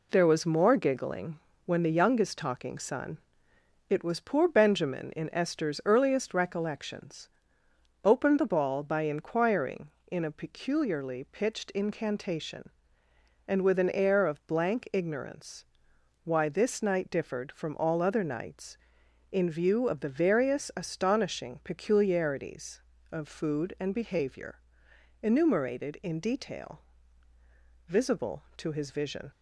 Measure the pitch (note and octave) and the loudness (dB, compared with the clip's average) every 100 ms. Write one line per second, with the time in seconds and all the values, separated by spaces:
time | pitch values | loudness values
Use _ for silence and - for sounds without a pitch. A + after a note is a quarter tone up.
0 | _ G3 E3+ D#3 E3+ D#3+ G3 C#4 D3+ C3 | _ 6 6 6 4 4 6 4 2 0
1 | C3 C#3 G2+ D3+ _ _ - E3+ E3 D#3+ | -4 -6 -8 -12 _ _ -2 0 2 4
2 | G3+ B3+ F#3 - C#3+ B2 B2+ B2 - C3+ | 4 4 0 -2 -6 -6 -8 -10 -8 -8
3 | - D#3 _ _ _ _ _ _ _ F#3+ | -8 -12 _ _ _ _ _ _ _ -2
4 | E3+ E3 - C#4+ F4 A3 G#3+ G3+ D3 C3 | -2 -6 -2 2 4 6 6 4 0 -4
5 | C3+ - D#3+ - E3+ - D#3 D3 G3+ A3+ | -8 -6 -4 -2 -4 -4 -6 -2 2 4
6 | C4+ C4 - F3+ F3+ F3 E3 C#3 - - | 4 0 0 -2 -2 -2 -4 -6 -10 -14
7 | - - - _ _ _ _ _ _ _ | -16 -20 -20 _ _ _ _ _ _ _
8 | F#3+ B3 C#4+ D4 D4 E3 C#3 C3+ D3 D#3 | 4 4 4 2 2 2 0 -2 -2 -2
9 | D#3 D3 - A#3 A#3 F#3+ C3 - D3+ _ | 0 -2 -4 2 2 2 -2 -6 -16 _
10 | _ F3+ D#3+ - D#3+ - - D4+ C4 D3+ | _ -4 -4 -6 -14 -8 -2 0 0 -2
11 | C3 B2+ D3+ - G#3 - - G3 G#3 - | -4 -8 -10 -4 -4 -4 -8 -4 -4 -2
12 | G#3+ G#3 - E3 - - - _ _ _ | -4 -4 -4 -4 -6 -14 -16 _ _ _
13 | _ _ _ _ - G3 F#3 F#3 F#3 - | _ _ _ _ -2 2 4 4 2 2
14 | G3 G3+ F3 D3 _ D#3+ F3 B3 - G3 | 2 4 2 -2 _ 0 0 -2 -2 -4
15 | E3+ C#3+ - - - - _ _ _ _ | -2 -6 -8 -14 -16 -18 _ _ _ _
16 | _ _ E3 D#3+ D3+ D3+ B3 - G#3+ F#3+ | _ _ 0 2 2 2 0 0 0 0
17 | - E3+ - B2 C#3+ - D#3+ - D#3+ E3+ | 0 -4 -2 -8 -8 -8 -8 -2 0 2
18 | F3+ A3 E3+ A2+ F#2+ - - - _ _ | 2 0 -2 -6 -10 -14 -20 -20 _ _
19 | _ _ _ F#3+ F3+ D#3 F3 A3 B3+ C#3+ | _ _ _ 0 0 2 2 2 0 -2
20 | D3 C3+ F3 A3 C4+ C#4 - - - - | -6 2 4 4 2 -2 -4 -10 -10 -2
21 | F#3+ G#3+ F#3+ - B2 B2 - E3+ - G#3 | 2 2 0 -4 -10 -14 -10 -10 2 4
22 | G#3 F3 D#3 C3+ - - - - _ _ | 4 2 0 -2 -8 -12 -16 -18 _ _
23 | _ E3 D3 - D#3 D3 F3+ - F#3+ G3 | _ -10 -10 -4 -2 -2 -4 -4 -4 -4
24 | A3+ F3+ C3+ - - - _ _ _ - | -4 -4 -4 -6 -16 -16 _ _ _ -20
25 | _ _ G#3+ B3+ E4+ F3+ B2+ B2 C3+ D3+ | _ _ 2 4 4 4 0 -4 -8 -6
26 | F3+ D#3+ A3 C4+ - C#2+ A#1 - _ _ | -6 -2 -2 -4 -6 -12 -12 -16 _ _
27 | _ _ _ _ - _ - _ - F#3 | _ _ _ _ -20 _ -20 _ -2 0
28 | C4 G#3+ G#2+ C#2+ _ - E3 D3+ C#3+ D3 | 0 -2 -2 -6 _ -8 -6 -4 -6 -6
29 | D3 - C#3 _ | -6 -8 -14 _